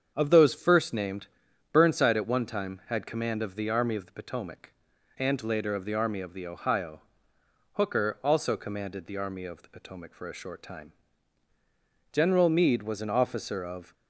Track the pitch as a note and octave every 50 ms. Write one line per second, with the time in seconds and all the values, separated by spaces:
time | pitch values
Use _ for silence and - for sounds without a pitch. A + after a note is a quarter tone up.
0 | _ _ _ - D3+ D3 E3 E3 D#3 C3 - - - F3 F3 E3 - - - A2
1 | G2+ G2 F#2+ G2+ - _ _ _ _ _ _ _ _ _ - D3+ E3 E3 D3+ -
2 | C#3+ B2 A2 A2 G2 G#2 B2 B2+ A#2+ - A#2 G#2 G2 F#2+ F#2+ F#2 - - A#2 A2
3 | F#2 - - A2+ A2+ A#2 A2+ G#2+ A2 G2 F2+ G2+ G#2+ G#2+ A2+ A#2 A#2+ A#2+ A2 G2+
4 | F#2 - _ - - - - B2 G2+ E2+ - _ - - _ _ _ _ _ _
5 | _ _ _ - C3+ C3+ C#3 B2+ G#2+ A2+ A2 G#2+ G2+ G#2 G#2 G2 F#2 G#2 G#2+ G#2+
6 | A2+ A2 G#2 G2 F#2 F2 F2+ F#2+ F2+ F2 F2 - - C3 A#2+ G2+ F2+ D#2+ D#2 -
7 | _ _ _ _ _ _ _ _ _ _ _ _ _ _ _ - G#3 G3 - A2+
8 | G#2 G#2+ - - - C#3 D3+ D3+ - - A2 G2 - A2 G2+ G#2 G2+ G2 F2+ G2
9 | E2+ - G2 G2 G2 G2 F#2+ F#2 F2+ F2+ E2+ - - _ - F2+ - - F#2 F2
10 | E2+ E2 _ - F2+ F2 E2 - - F#2+ E2+ - - - F#2+ D#2+ D2+ D2+ _ _
11 | _ _ _ _ _ _ _ _ _ _ _ _ _ _ _ _ _ _ _ _
12 | _ _ - D3 D#3 F#3 F#3 F3+ F3+ E3+ D#3+ E3 F3+ D3 A#2+ A2 G#2 G#2+ A2 G2+
13 | G#2+ G#2+ G#2 A#2+ B2+ - - A2 - - G#2+ F#2+ F2+ F2 F2+ F#2 F2+ - _ _
14 | _